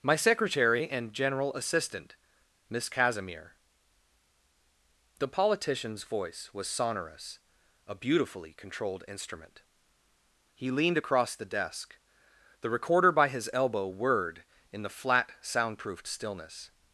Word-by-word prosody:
"My 150 +3 +6
secretary 165 - +4
and 120 -5 -5
general 135 +2 0
assistant, 165 -1 -2 0.6
Miss 120 +1 -3
Casimir." 100 -10 -1 1.6
The 140 - 0
politician's 135 - 0
voice - - -6
was - - -5
sonorous, - - -4 0.5
a - - -9
beautifully 80 0 -1
controlled 95 +5 -7
instrument. 100 0 -11 0.9
He 130 0 -5
leaned 155 +5 +3
across 130 -5 +2
the - - -10
desk. - - -5 0.6
The - - -3
recorder 175 +9 +6
by 150 -3 +7
his 125 -5 -5
elbow 125 -7 +1
whirred 115 +8 0 0.3
in 105 +2 -9
the 100 -1 -8
flat 125 -2 +3
soundproofed 115 -3 -3
stillness. - - -8
125 Hz, 115 wpm, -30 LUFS, 110-150 Hz, 1.6 s, by